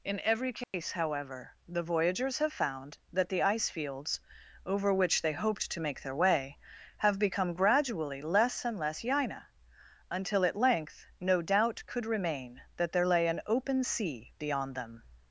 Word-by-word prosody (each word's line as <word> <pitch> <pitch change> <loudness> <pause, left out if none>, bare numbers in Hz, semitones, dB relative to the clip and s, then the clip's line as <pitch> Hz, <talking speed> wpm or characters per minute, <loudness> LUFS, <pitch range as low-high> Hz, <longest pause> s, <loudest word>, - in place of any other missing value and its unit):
In 200 0 -2
every 235 +4 +1
case, 205 -8 -5
however, 145 -6 -4
the 175 0 -2
voyagers 180 - +1
have 305 0 +1
found 135 - -4
that 185 0 +1
the 185 - 0
ice 210 +3 +3
fields, 145 -4 -4 0.4
over 200 +1 +1
which 185 -2 +4
they 155 -1 +1
hoped 215 +6 -1
to 170 - -4
make 150 -4 -4
their 135 0 -5
way, 150 -6 +3 0.4
have 205 -1 +2
become 190 -3 +1
gradually 190 - +2
less 205 +12 +2
and 230 -6 -3
less 155 0 -2
yaina, 275 +4 -1 0.6
until 190 +1 +1
at 175 - +1
length 215 -10 +1
no 180 -1 +3
doubt 205 +6 +2
could 240 -2 -4
remain 155 - -3 0.2
that 175 0 -1
there 180 0 +3
lay 170 -2 +4
an 165 - -1
open 260 +3 +1
sea 165 - -3
beyond 140 -3 -3
them. 115 -3 -8
180 Hz, 165 wpm, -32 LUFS, 150-215 Hz, 0.6 s, which